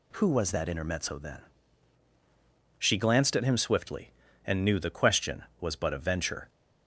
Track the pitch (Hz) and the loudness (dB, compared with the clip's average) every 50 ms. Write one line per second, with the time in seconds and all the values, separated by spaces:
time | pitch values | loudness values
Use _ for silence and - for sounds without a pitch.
0 | _ _ - - 214 190 139 120 101 90 95 85 82 85 85 82 78 80 82 80 | _ _ -2 0 2 4 4 2 2 2 0 -2 -2 -2 -2 -4 -4 -4 -4 -4
1 | - - 78 71 73 76 67 67 - _ _ _ _ _ _ _ _ _ _ _ | -6 -8 -8 -8 -10 -12 -14 -14 -18 _ _ _ _ _ _ _ _ _ _ _
2 | _ _ _ _ _ _ _ _ _ _ _ _ _ _ _ _ - - 113 92 | _ _ _ _ _ _ _ _ _ _ _ _ _ _ _ _ 0 0 0 2
3 | 113 110 117 131 139 - - 131 117 131 127 113 - - 110 90 - - 73 - | 2 4 4 4 4 2 0 0 0 2 0 0 2 2 0 0 0 -4 -12 -12
4 | - - _ _ _ _ _ _ _ - 98 95 95 104 104 92 82 85 - - | -12 -16 _ _ _ _ _ _ _ -2 0 2 4 2 2 2 0 -4 -2 4
5 | - 113 101 - - - 69 - - - _ _ 87 85 - - 82 78 73 69 | 4 4 4 2 -2 -4 -8 -8 -12 -20 _ _ -6 -6 -4 -2 -2 -2 -2 -2
6 | 69 90 92 90 - - 85 - - _ _ _ _ _ _ _ _ | -2 -2 0 0 -2 -4 -6 -8 -12 _ _ _ _ _ _ _ _